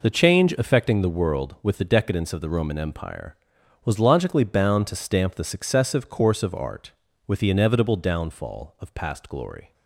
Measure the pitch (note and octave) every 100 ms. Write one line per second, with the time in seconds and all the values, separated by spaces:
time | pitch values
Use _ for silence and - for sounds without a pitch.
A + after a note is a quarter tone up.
0 | A#2 - E3+ F3+ F3+ - - B2+ - G#2
1 | F#2 E2+ E2 C#2+ C#2 - G2+ - F#2 A2+
2 | - F2 E2 E2 D#2 E2+ D#2 D2+ D#2 -
3 | G1+ G1+ G1+ _ _ _ _ _ - G#2
4 | A#2 E3 F3+ D#3 G#2+ G2+ G2 G#2 G#2 -
5 | - F#2+ F#2 - F#2+ G2 - C3 C3 C#3+
6 | - - A2 G#2 F#2+ F2+ B1+ - - _
7 | _ _ - G2 G2+ F#2+ A2 A#2 A2+ G2+
8 | F2+ E2+ E2 - A#1+ G1+ - _ - -
9 | D#2+ C#2+ - C#2+ G#1 G1+ - _